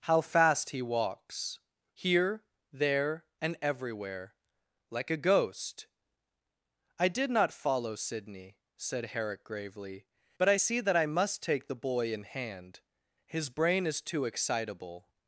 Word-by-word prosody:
"How 160 -1 +5
fast 160 -1 +5
he 135 - -4
walks. 120 -2 -3 0.3
Here, 185 +4 +2 0.3
there, 145 +3 +1
and 160 +2 -2
everywhere, 110 -10 -4 0.6
like 120 +6 -4
a 160 - +1
ghost!" 170 - +2 1.1
"I 180 +2 +4
did 265 +10 0
not 230 -4 +3
follow 120 -4 -1
Sidney," 100 -3 -5 0.2
said 120 -2 -2
Herrick 110 -3 -5
gravely, 100 -2 -10 0.3
"but 185 +2 +6
I 200 - +7
see 230 +5 +4
that 200 -6 +2
I 165 -2 +5
must 185 +6 0
take 135 - -1
the 135 - -5
boy 120 -2 -2
in 105 -1 -5
hand. 100 -7 -9 0.5
His 160 -3 0
brain 170 +8 +2
is 155 -2 +2
too 155 -5 -2
excitable." 100 -7 -3
135 Hz, 135 wpm, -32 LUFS, 110-165 Hz, 1.1 s, I